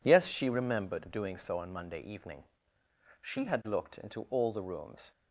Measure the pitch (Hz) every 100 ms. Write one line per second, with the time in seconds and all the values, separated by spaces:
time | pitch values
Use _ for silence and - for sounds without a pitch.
0 | - 180 180 - 131 123 123 113 95 -
1 | 87 107 98 90 - 87 87 92 85 85
2 | - 104 - 71 - _ _ _ _ _
3 | - - - 262 262 131 113 101 - -
4 | 104 113 - 127 117 104 92 82 73 -
5 | - _ _